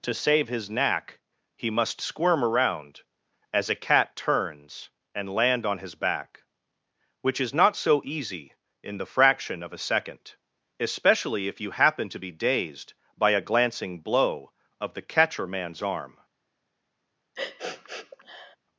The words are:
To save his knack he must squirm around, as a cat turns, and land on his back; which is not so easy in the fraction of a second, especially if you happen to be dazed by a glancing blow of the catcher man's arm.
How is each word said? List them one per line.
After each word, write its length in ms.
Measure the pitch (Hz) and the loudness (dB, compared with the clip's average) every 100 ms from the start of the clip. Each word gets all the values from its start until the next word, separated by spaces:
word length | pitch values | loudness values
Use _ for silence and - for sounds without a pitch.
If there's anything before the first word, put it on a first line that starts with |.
To 100 | - | -4
save 340 | 120 - 151 139 | -2 2 2 2
his 220 | 120 101 | -4 -4
knack 500 | 113 135 85 - - _ _ _ | -2 0 0 -4 -20 _ _ _
he 140 | _ 113 | _ -2
must 320 | 110 113 - | 0 0 -4
squirm 420 | - - 175 160 | -10 0 2 4
around, 580 | 117 117 123 85 73 - _ _ _ _ _ | 4 2 2 0 -8 -20 _ _ _ _ _
as 160 | 104 101 | -2 0
a 60 | |
cat 400 | 104 - 143 117 | -4 4 4 4
turns, 720 | - - 135 90 73 73 - - _ _ | -4 -2 0 -2 -8 -18 -18 -18 _ _
and 200 | 104 98 | -8 -4
land 320 | 101 123 127 | 0 2 2
on 120 | 107 95 | 0 -4
his 160 | 92 | -6
back; 500 | - 92 82 - - _ _ _ _ _ _ _ _ | -4 -2 -2 -6 -18 _ _ _ _ _ _ _ _
which 180 | 131 131 | -4 -2
is 140 | 123 | -2
not 220 | 139 196 | 4 4
so 260 | - 170 147 | 4 2 2
easy 500 | 131 156 110 90 69 _ _ _ | 2 -8 -6 -10 -14 _ _ _
in 160 | 101 101 | -10 -8
the 80 | |
fraction 560 | 95 - 135 135 - 90 | -4 4 4 4 -6 -8
of 100 | 85 | -8
a 60 | 87 | -10
second, 580 | - 113 82 71 - - _ _ _ _ | -2 -2 -2 -16 -20 -20 _ _ _ _
especially 680 | 117 - 185 214 156 107 98 | -6 2 2 4 0 -2 -4
if 140 | - | -6
you 100 | 104 | -8
happen 380 | 104 143 151 107 | 2 2 2 -6
to 100 | - | -6
be 140 | 92 | -10
dazed 640 | 80 120 131 85 71 - _ _ _ | -2 0 0 -4 -10 -18 _ _ _
by 140 | 107 | 4
a 100 | 104 | 4
glancing 580 | 90 117 123 - 98 87 | 2 2 2 0 -8 -8
blow 540 | 101 127 123 76 67 _ _ _ | 0 2 2 0 -10 _ _ _
of 140 | 104 | -8
the 80 | 104 | -8
catcher 440 | - 160 160 - | -2 2 2 0
man's 380 | 90 95 87 82 | -6 -4 -6 -4
arm. 360 | 101 87 67 _ _ _ _ _ _ _ _ _ _ _ _ - - - - - - - - - - - - _ _ | -4 -4 -8 _ _ _ _ _ _ _ _ _ _ _ _ -10 -10 -8 -12 -12 -14 -16 -16 -20 -20 -20 -20 _ _